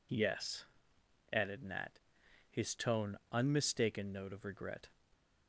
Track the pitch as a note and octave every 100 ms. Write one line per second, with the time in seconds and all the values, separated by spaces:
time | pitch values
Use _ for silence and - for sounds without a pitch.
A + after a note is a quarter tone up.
0 | _ A#2+ G#2 - - - - - _ _
1 | _ _ _ A2 G2 G2+ F#2+ F2+ - -
2 | _ _ - - _ - G#2+ - - A2+
3 | G#2 G2 _ A#2+ C3+ D3 - - A2+ G#2+
4 | G2+ G2 F#2+ G2 G2+ F#2 F#2 - - _
5 | _ _ _ _